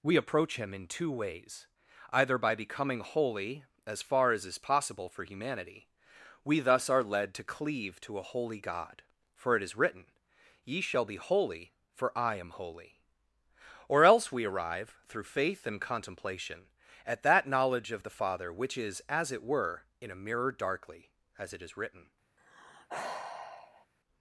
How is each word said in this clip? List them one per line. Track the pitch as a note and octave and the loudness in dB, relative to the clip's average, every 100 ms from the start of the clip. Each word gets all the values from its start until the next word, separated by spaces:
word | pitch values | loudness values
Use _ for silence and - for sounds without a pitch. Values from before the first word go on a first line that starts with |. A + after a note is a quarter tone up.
We | D3 | 4
approach | E3 - D#3 D#3+ - | 2 4 2 2 -4
Him | G#2 | -6
in | G2 F2 | -8 -10
two | - E3+ | -6 -4
ways: | B2+ G2+ E2+ E2+ - - _ _ - - | -2 -4 -6 -14 -18 -18 _ _ -20 0
either | B2+ C3 B2+ | 2 4 4
by | A2 | 2
becoming | A2 G#2+ - C#3 B2 | 0 -4 -4 -2 -2
holy, | G2+ D#3 C#3 G#2+ G2+ C#3+ C3+ _ | -2 0 2 0 -6 -8 -14 _
as | - G#2 | -10 -10
far | - C3 B2+ | 0 4 6
as | A2 F#2 | 4 -2
is | - | -10
possible | - C#3 - G#2 F#2 | 0 0 0 -8 -10
for | - | -10
humanity, | F2+ F#2+ A#2+ A#2+ F2+ - _ _ _ - - - | -10 -8 -6 -6 -8 -14 _ _ _ -20 -20 -10
we | C#3 D#3 | 2 4
thus | C3 B2+ - | 6 4 6
are | C3 | 4
led | A2 G2+ G2+ | 4 0 0
to | - | -6
cleave | - - D3+ C#3+ G2 F2+ | -10 -6 -4 -4 -6 -10
to | - G2+ | -8 -8
a | |
holy | F#2 B2 A#2+ G#2+ | -4 -4 -4 -6
God, | F#2+ F2 D#2+ - _ _ _ | -6 -6 -6 -14 _ _ _
for | _ B2+ A2+ | _ 2 2
it | |
is | F#2 | 2
written: | G2+ E3 F#2 F#2 _ _ _ _ _ | 0 0 0 -20 _ _ _ _ _
Ye | - E3+ | -8 -6
shall | - C3 | -2 0
be | G#2+ G2 | -2 -6
holy, | - G3 D#3 E2 F2 _ _ | 0 2 2 -4 -14 _ _
for | - B2+ A#2 | -4 -4 0
I | A#2 G#2 | -2 -2
am | F2 | -8
holy; | - F2+ E2 - _ _ _ _ _ _ _ - - - | -10 -12 -12 -20 _ _ _ _ _ _ _ -20 -20 2
or | C#3 | 8
else | E3 A3+ - | 10 10 6
we | B2+ | -2
arrive, | G#2+ F#2+ E2 E2+ A2 - | -2 -2 -2 -4 -6 -14
through | - A2+ G2+ | -12 -10 -4
faith | C#3 D3+ G3 - | 0 0 -2 -8
and | G2+ | -6
contemplation, | - A#2 G2+ F2+ G2 F#2+ - E2+ F#2+ _ _ - | -4 -6 -6 -8 -8 -6 -10 -12 -16 _ _ -14
at | - A#2 | -6 0
that | C#3+ F#3 | 4 4
knowledge | C#3+ C3+ C3 B2 G#2+ | 4 2 2 0 -2
of | G#2+ | -8
the | G#2 - | -8 -2
Father | G2 F2+ F2 | -2 -2 -6
which | F2 C3 C3+ | -4 -4 -2
is | G#2+ F#2 - | -6 -8 -4
as | D3+ D3+ | -4 -2
it | B2+ | -6
were | A2+ C#3+ F2+ E2+ _ _ | -2 0 0 -4 _ _
in | A2+ | -14
a | F#2 | -10
mirror | G#2 A#2+ C3 | -6 -2 -2
darkly, | A#2 F#2+ F#2 - E2 _ _ _ - | -2 -4 -4 -8 -20 _ _ _ -12
as | F#2+ | -10
it | F2+ | -10
is | E2+ | -14
written. | - A2 F2+ D#2 _ _ _ _ - - - _ - - - - - - - - - _ _ _ _ | -8 -8 -10 -20 _ _ _ _ -20 -20 -20 _ -10 -8 -8 -10 -12 -14 -18 -20 -20 _ _ _ _